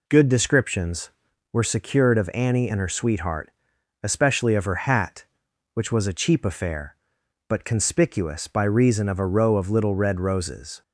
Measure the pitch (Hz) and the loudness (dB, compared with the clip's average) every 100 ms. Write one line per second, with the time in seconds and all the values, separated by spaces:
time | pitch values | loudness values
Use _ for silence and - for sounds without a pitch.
0 | _ 147 139 123 - 139 - - 85 85 | _ 4 6 2 4 2 2 -4 -4 -6
1 | - _ _ _ _ 113 113 113 - 139 | -12 _ _ _ _ -4 -2 -4 -2 2
2 | 127 110 90 113 123 123 120 101 90 - | 4 4 0 -2 0 0 0 -2 -4 -2
3 | 117 104 87 80 - _ _ _ _ _ | -2 -2 -4 -6 -10 _ _ _ _ _
4 | 104 - 143 - 120 107 95 90 - 123 | -8 0 0 2 0 0 0 -4 0 0
5 | 87 - _ _ _ _ _ - 107 113 | 0 -8 _ _ _ _ _ -8 -2 -2
6 | 101 87 - 165 101 - 90 78 73 _ | -2 -2 0 0 0 -4 -6 -6 -10 _
7 | _ _ _ _ _ 110 - 113 - - | _ _ _ _ _ -6 -2 -2 0 0
8 | 170 - 82 76 - 107 104 107 127 107 | 0 0 -6 -8 -6 -2 2 4 2 2
9 | 101 95 95 101 113 104 92 110 107 98 | -2 -2 0 2 2 2 2 0 0 0
10 | 101 92 95 95 87 55 - - _ | 0 0 0 -2 -4 -10 -16 -18 _